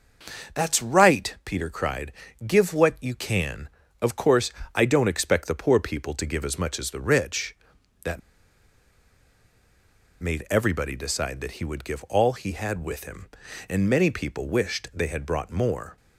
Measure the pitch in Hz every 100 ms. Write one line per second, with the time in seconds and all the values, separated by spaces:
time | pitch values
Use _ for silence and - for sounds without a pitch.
0 | _ _ - - - - 160 - 117 165
1 | 196 120 - - - 92 80 - 73 65
2 | 73 - - _ 113 202 185 156 160 -
3 | 127 120 - 107 73 53 71 _ _ _
4 | 120 - 156 123 - - - - 120 147
5 | 113 82 - 87 - - - 120 - 69
6 | 71 73 76 78 69 76 82 - 65 67
7 | 85 143 76 - - - _ _ _ _
8 | - 80 _ _ _ _ _ _ _ _
9 | _ _ _ _ _ _ _ _ _ _
10 | _ _ 85 78 - 104 113 80 71 65
11 | 71 - 69 65 67 - 78 73 - 71
12 | - 101 120 123 95 80 107 101 80 -
13 | - - - - - - - 95 98 135
14 | 180 - - 65 69 113 - - - 87
15 | 80 82 71 78 - 87 120 69 - -
16 | _